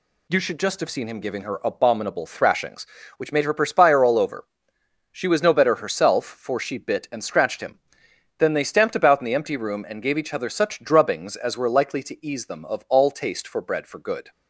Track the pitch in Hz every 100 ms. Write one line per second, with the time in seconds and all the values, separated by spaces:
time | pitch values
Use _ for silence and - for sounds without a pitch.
0 | _ _ _ 185 180 165 190 185 160 -
1 | 113 113 101 101 101 98 117 - 123 110
2 | 104 90 80 - 117 - 65 50 - -
3 | - _ 127 147 147 151 147 - 175 143
4 | 123 117 95 - _ _ _ _ _ _
5 | _ - 185 165 170 147 127 107 107 -
6 | 151 - - - - 123 - 123 - 98
7 | - 113 - 170 131 - - _ _ _
8 | _ _ _ _ 156 151 143 208 220 180
9 | 156 139 120 131 156 139 110 104 87 107
10 | 127 147 151 143 120 - 208 - - 156
11 | 147 82 92 - 120 110 123 127 143 143
12 | 123 - 151 135 - 85 82 104 _ 131
13 | 143 - 127 87 - 113 92 87 - 85
14 | 104 82 - _